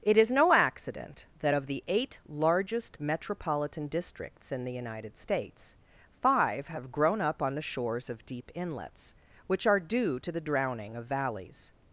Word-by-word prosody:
It 215 +1 +5
is 220 +2 +8
no 295 +6 +7
accident 330 - +3
that 145 -1 +2
of 140 -2 +1
the 140 -1 -4
eight 225 +8 0
largest 175 +7 +1
metropolitan 150 -2 -2
districts 165 -3 -5
in 125 -2 -3
the 125 0 -5
United 110 -3 -8
States - - -3 0.3
five 140 +2 +3
have 130 -6 -9
grown 155 +8 +3
up 150 0 0
on 135 +1 0
the 155 - -3
shores 120 0 -2
of 115 -2 -9
deep 125 -1 -9
inlets 170 -7 -5 0.3
which 190 +3 +1
are 205 -1 +7
due 175 - 0
to 175 - -3
the 170 0 -4
drowning 130 -8 -1
of 120 0 -9
valleys. 130 -9 -2
150 Hz, 165 wpm, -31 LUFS, 125-180 Hz, 0.3 s, is